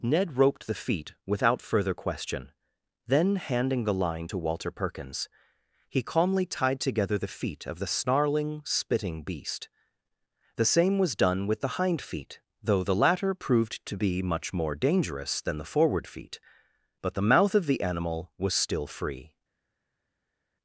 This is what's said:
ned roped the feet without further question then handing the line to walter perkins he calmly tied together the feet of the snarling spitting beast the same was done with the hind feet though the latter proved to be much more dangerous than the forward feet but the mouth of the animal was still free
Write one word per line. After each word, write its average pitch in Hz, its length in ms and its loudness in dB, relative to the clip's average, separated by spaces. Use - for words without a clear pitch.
ned 156 320 0
roped 135 300 4
the 110 80 -4
feet 92 400 -4
without 117 340 2
further 95 320 0
question 73 580 -6
then 170 300 2
handing 127 480 0
the 104 100 2
line 85 340 0
to 98 100 -6
walter 82 340 -2
perkins 76 580 -6
he 127 140 0
calmly 185 420 2
tied 135 340 0
together 104 400 0
the 101 80 -2
feet - 400 -6
of 82 120 -8
the 95 80 -2
snarling 147 760 0
spitting 85 580 -2
beast - 460 -8
the 113 100 2
same 185 340 4
was 170 180 0
done 95 300 2
with 107 120 0
the 131 220 -4
hind 185 200 2
feet - 380 -10
though 98 220 2
the 95 100 2
latter 180 400 2
proved 117 520 0
to 101 100 -6
be 92 260 0
much 85 300 -2
more 80 220 -2
dangerous 90 680 0
than 80 160 -4
the 76 140 -8
forward 127 360 2
feet - 320 -14
but 92 140 -4
the 98 60 -2
mouth 147 340 4
of 185 120 2
the 139 140 0
animal 85 560 -2
was 92 180 -2
still 76 320 -2
free 67 520 -8